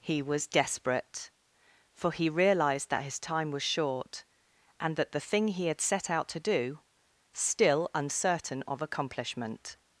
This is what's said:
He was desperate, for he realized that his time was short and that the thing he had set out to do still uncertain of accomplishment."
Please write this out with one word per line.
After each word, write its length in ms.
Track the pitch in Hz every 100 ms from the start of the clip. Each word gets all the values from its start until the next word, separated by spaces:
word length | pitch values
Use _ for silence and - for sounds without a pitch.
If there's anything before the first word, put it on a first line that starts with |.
He 200 | - 156
was 260 | 139 147 -
desperate, 800 | 160 135 - 127 127 - - - _ _ _ _ _ _
for 180 | - 175
he 160 | 160 160
realized 640 | 156 190 185 147 139 -
that 140 | 135
his 160 | 139 -
time 320 | - 160 156
was 120 | 143
short 640 | - - 147 127 - - - _ _ _ _ _
and 160 | 160
that 160 | 160 147
the 80 | 147
thing 280 | - 208 220
he 180 | 180 170
had 120 | 151
set 300 | - 196 -
out 180 | 160 -
to 100 | 160
do 400 | 214 175 120 151 _ _ _ _ _
still 580 | - - - 190 147 175
uncertain 720 | 156 143 - 190 170 - 135 -
of 140 | 139
accomplishment." 960 | 151 - 135 - 120 - 113 113 - - _ _